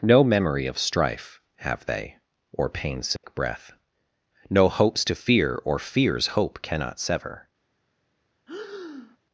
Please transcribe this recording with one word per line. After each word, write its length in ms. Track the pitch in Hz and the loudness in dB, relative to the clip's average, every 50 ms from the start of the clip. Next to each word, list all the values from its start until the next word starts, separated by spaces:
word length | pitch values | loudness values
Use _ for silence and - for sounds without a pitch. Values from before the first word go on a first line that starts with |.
| - | 6
No 200 | 107 120 135 139 | 8 8 8 8
memory 420 | 127 107 101 95 80 69 69 67 | 6 4 4 2 2 0 0 -2
of 140 | 65 64 - | -4 -4 -4
strife 600 | - - - 85 78 64 57 - - - - _ _ _ _ | -6 -2 0 2 2 2 0 -6 -12 -20 -20 _ _ _ _
Have 280 | _ - 69 60 - - | _ -6 -6 -6 -4 -4
they, 300 | - 57 52 - - - _ _ _ _ _ _ _ | -6 -6 -6 -6 -12 -16 _ _ _ _ _ _ _
or 180 | - - 69 - | -6 -4 -4 -4
pain 340 | - - - 76 67 64 62 | -4 -6 -6 -6 -6 -6 -6
sick 320 | - - - _ - _ | -8 -8 -8 _ -12 _
breath. 380 | - 65 60 57 - - - - _ _ _ _ _ _ _ _ _ _ _ _ _ _ - | -4 -4 -4 -6 -10 -18 -20 -20 _ _ _ _ _ _ _ _ _ _ _ _ _ _ 2
No 180 | 95 98 95 | 4 6 6
hopes 380 | 90 - - 110 110 - - - | 6 6 4 4 4 4 -2 -2
to 100 | - - | -2 -4
fear 460 | - - - 123 107 78 65 62 - - | -2 2 4 4 4 4 2 -2 -4 -4
or 140 | - 71 | -4 -4
fears 500 | 67 - - - 131 135 101 65 60 - | -4 -6 -4 0 0 2 2 0 -2 -4
hope 360 | - - 107 98 - _ - - | -2 0 -2 -2 -2 _ -12 -8
cannot 360 | - 82 78 69 58 - - | -6 -4 -4 -4 -6 -8 -10
sever. 480 | - - 87 76 - - - - - _ _ _ _ _ _ _ _ _ _ _ _ _ _ _ _ _ _ _ _ 247 311 403 440 403 403 392 359 320 294 269 233 220 233 _ _ _ | -4 -4 -4 -4 -4 -10 -14 -16 -20 _ _ _ _ _ _ _ _ _ _ _ _ _ _ _ _ _ _ _ _ -18 -16 -16 -14 -14 -14 -14 -14 -14 -16 -18 -18 -20 _ _ _ _